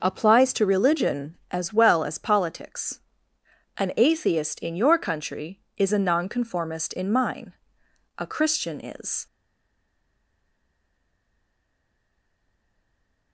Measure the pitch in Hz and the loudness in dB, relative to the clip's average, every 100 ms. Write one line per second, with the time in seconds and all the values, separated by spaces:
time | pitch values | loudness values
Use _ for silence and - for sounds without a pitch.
0 | 190 - 214 233 262 - 196 190 247 311 | -2 2 4 6 4 2 2 4 2 2
1 | 190 143 143 - _ 185 175 214 226 170 | 0 -2 -8 -12 _ -6 -2 4 4 4
2 | 147 - - 208 170 - - - - - | 0 -6 0 2 2 -6 -14 -10 -10 -10
3 | _ _ _ _ _ _ _ - 190 - | _ _ _ _ _ _ _ -4 -2 4
4 | 269 320 208 165 151 - 170 170 247 330 | 2 4 0 0 -2 -6 -6 0 2 2
5 | 262 156 - - 151 196 _ - 190 202 | 0 -6 -6 -8 -10 -14 _ -2 0 2
6 | 190 170 180 240 233 175 165 165 - - | 2 0 -2 -4 -2 -4 -4 -6 -8 -6
7 | 185 233 220 - 180 _ _ _ _ _ | -2 0 0 -4 -14 _ _ _ _ _
8 | _ - 170 - 311 - 170 151 - - | _ -10 -10 -2 0 0 -4 -8 -10 -12
9 | - - - _ _ _ _ _ _ _ | -10 -10 -10 _ _ _ _ _ _ _
10 | _ _ _ _ _ _ _ _ _ _ | _ _ _ _ _ _ _ _ _ _
11 | _ _ _ _ _ _ _ _ _ _ | _ _ _ _ _ _ _ _ _ _
12 | _ _ _ _ _ _ _ _ _ _ | _ _ _ _ _ _ _ _ _ _
13 | _ _ _ | _ _ _